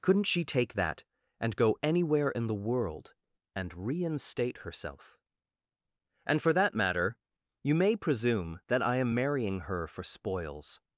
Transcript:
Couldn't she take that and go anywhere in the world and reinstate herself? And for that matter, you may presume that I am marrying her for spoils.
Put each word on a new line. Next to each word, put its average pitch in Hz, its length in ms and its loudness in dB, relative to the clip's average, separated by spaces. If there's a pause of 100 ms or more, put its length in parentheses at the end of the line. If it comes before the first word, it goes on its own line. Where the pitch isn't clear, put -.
Couldn't 190 220 4
she 175 200 0
take 123 300 0
that 85 300 -2 (360)
and 110 160 -2
go 110 260 6
anywhere 151 480 2
in 117 180 -2
the 110 80 0
world 101 580 -4 (420)
and 90 180 -4
reinstate 131 840 -2
herself? - 580 -10 (1080)
And 151 160 2
for 165 120 2
that 185 220 2
matter, 92 420 0 (460)
you 147 120 2
may 190 200 4
presume 110 720 0
that 123 140 0
I 120 160 0
am 123 180 2
marrying 120 480 0
her 85 260 -4
for - 160 -12
spoils. 82 760 -6 (180)